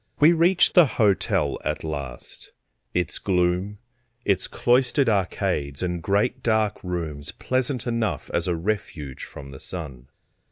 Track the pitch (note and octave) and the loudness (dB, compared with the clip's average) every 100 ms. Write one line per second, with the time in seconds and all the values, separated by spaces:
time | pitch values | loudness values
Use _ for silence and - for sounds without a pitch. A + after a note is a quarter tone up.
0 | _ _ D3+ E3 F3 F#3 - - C#3+ - | _ _ 4 6 2 2 2 4 4 4
1 | G#2 F#2+ - G2 D2 C2 D2 D#2 D#2 D2 | 2 2 0 0 0 -2 -4 -4 -4 -4
2 | C2 A#1+ - - - _ _ _ _ F#2 | -4 -8 -14 -14 -16 _ _ _ _ -2
3 | F2 - - F2+ F2 F2+ G2+ G#2+ _ _ | -2 -4 0 4 4 2 -4 -10 _ _
4 | _ _ - F#2+ - - - A#2+ C3 - | _ _ -2 0 0 -2 4 4 4 0
5 | A#2+ G2+ F#2 - G2 E2 C#2+ C#2+ F2+ F2 | 2 2 -2 -2 0 0 -2 -4 -2 -2
6 | E2 G2+ A2+ - A2+ A2 G#2+ - F#2 F2 | 0 0 0 -2 0 0 0 -4 -4 -2
7 | E2 C#2+ C#2+ - - B2+ B2+ B2+ B2+ A#2 | -2 -6 -10 -12 -2 0 0 -4 -2 0
8 | G#2+ C#2+ - F2 F2 E2+ F#2 G#2 - - | 0 -2 -2 -2 0 0 0 -2 -4 -8
9 | C#2 C2 - D2 C#2 C2+ - F2+ D2+ C2 | -8 -8 -10 -10 -10 -8 -6 -4 -6 -10
10 | C2 _ _ _ _ | -18 _ _ _ _